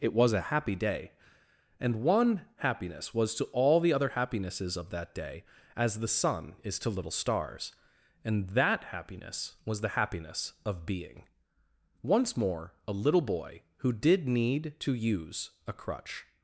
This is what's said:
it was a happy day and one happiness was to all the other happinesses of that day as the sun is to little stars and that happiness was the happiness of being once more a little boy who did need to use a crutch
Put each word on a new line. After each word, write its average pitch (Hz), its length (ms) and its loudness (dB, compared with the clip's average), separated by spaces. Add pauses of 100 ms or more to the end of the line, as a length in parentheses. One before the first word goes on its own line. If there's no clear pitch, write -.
it - 120 0
was 117 200 6
a 98 80 4
happy 147 340 0
day 90 380 -2 (680)
and 117 240 0
one 214 540 4
happiness 92 560 -4
was 113 220 2
to - 100 -2
all 139 340 6
the 170 140 4
other 135 160 2
happinesses 98 680 -2
of 87 140 -6
that 85 260 -8
day 78 300 -8 (300)
as 110 240 0
the 110 80 0
sun 87 560 0
is 101 160 -4
to 120 100 -2
little 90 220 -4
stars 85 640 -2 (500)
and 104 260 0
that 135 360 2
happiness - 800 -10
was 107 160 -2
the 104 80 0
happiness 82 640 -4 (120)
of 90 200 -4
being 90 420 -6 (760)
once 214 340 2
more 90 380 -2 (140)
a 107 40 -4
little 139 300 4
boy 85 400 -4 (160)
who 123 140 2
did 147 360 4
need 127 520 0
to 135 140 -2
use 104 580 -2 (160)
a 98 60 -6
crutch - 520 -10 (180)